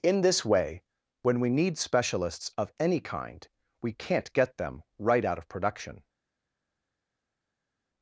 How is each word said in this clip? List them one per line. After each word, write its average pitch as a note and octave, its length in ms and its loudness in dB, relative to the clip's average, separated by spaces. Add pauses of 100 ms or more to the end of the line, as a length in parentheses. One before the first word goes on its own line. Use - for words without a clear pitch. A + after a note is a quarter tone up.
In F#3+ 180 4
this F3+ 220 2
way, F2+ 380 2 (400)
when B2 180 2
we B2 100 2
need D#3 280 0
specialists - 800 -2
of G#2 220 -4
any E3+ 200 0
kind, B1+ 480 -10 (360)
we A#2 100 -4
can't - 400 -4
get B2+ 240 2
them D2 260 -6 (160)
right A2+ 260 2
out F2 140 -2
of - 100 -20
production. - 540 -6 (2000)